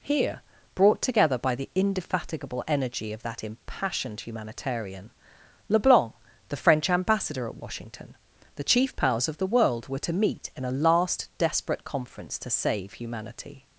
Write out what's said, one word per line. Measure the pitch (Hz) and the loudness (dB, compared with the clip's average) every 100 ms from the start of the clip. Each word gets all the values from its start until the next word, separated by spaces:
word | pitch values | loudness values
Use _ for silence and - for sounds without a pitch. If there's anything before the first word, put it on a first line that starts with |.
Here, | - 294 127 - _ _ _ | 0 0 0 -4 _ _ _
brought | - 202 - | 4 4 4
together | - 233 156 127 | 0 4 4 2
by | 135 | -2
the | 127 - | -2 -2
indefatigable | 190 196 190 - 175 - 151 151 123 - | 0 0 0 -2 -4 -4 -8 -6 -6 0
energy | 143 127 - 110 | 0 0 -4 -6
of | 107 | -6
that | 117 113 | -8 -6
impassioned | 107 110 - - 196 - 123 107 | -8 -8 -12 -6 -4 -4 -6 -8
humanitarian, | - 113 107 - 139 120 101 95 104 _ - - - _ - | -8 -8 -10 -6 -4 -4 -6 -10 -14 _ -20 -20 -20 _ 0
Leblanc, | 208 262 233 117 - - _ _ | 4 8 6 6 -10 -20 _ _
the | 143 | 2
French | - 156 - | 6 6 4
ambassador | 180 180 214 - 139 117 | 0 2 0 0 -6 -6
at | |
Washington, | - - - 110 - - - _ _ - | -8 -10 -10 -12 -14 -18 -20 _ _ -16
the | - | -8
chief | - 247 262 | 2 2 2
Powers | - 139 117 123 | 2 2 2 -2
of | 147 | -2
the | 190 | 0
world | 240 170 120 117 | 4 4 2 -4
were | 131 | -4
to | - | -2
meet | 170 214 - - - | 2 0 0 -10 -6
in | |
a | 127 | -4
last | 131 160 170 180 - - _ | 2 4 4 2 -4 -8 _
desperate | 160 - - 117 | 0 0 -4 -6
conference | - 139 123 - 87 - | -4 -6 -6 -12 -10 -8
to | 123 | -4
'save | - 147 107 95 | -2 0 -2 -4
humanity. | - 117 117 110 - - 135 _ | -10 -8 -6 -8 -12 -14 -16 _